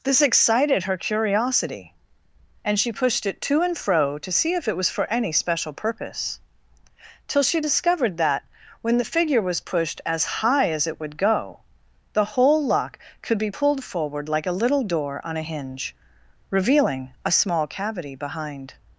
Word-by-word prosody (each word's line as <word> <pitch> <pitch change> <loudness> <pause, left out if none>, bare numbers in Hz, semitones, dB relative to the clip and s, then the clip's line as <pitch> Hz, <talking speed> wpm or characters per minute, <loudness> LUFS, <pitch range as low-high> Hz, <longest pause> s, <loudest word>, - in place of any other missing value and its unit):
This 275 +2 +5
excited 250 - +5
her 190 0 -1
curiosity 220 +6 0 0.7
and 210 -1 +1
she 235 - +2
pushed 235 0 0
it 195 - -3
to 290 +3 +2
and 350 -1 0
fro 145 -2 +1
to 150 +5 -9
see 325 - +3
if 345 -8 -4
it 215 - 0
was 185 +1 +1
for - - -2
any 230 -6 0
special 165 -1 0
purpose, 220 +9 -5 0.9
till 285 -1 +2
she 325 +5 +2
discovered 300 - +1
that, 155 -4 +1 0.4
when 230 +1 +1
the 245 -2 -2
figure 315 -8 +3
was 180 -3 -3
pushed 170 -2 -2
as 165 -1 +1
high 260 +3 +2
as 155 0 0
it 160 0 -6
would 150 -1 -8
go, 210 +6 0 0.5
the 210 +2 0
whole 295 +4 +5
lock - - 0 0.2
could 225 -3 -1
be 215 -1 -2
pulled 285 +5 0
forward 150 -7 -5
like 155 0 -1
a 180 +2 -2
little 270 +3 +2
door 150 -8 -3
on 160 -1 -4
a 160 0 -6
hinge, 135 -4 -6 0.6
revealing 190 - +2
a - - 0
small 170 -3 +3
cavity 180 -7 -6
behind. 145 -1 -8
200 Hz, 170 wpm, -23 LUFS, 160-250 Hz, 0.9 s, This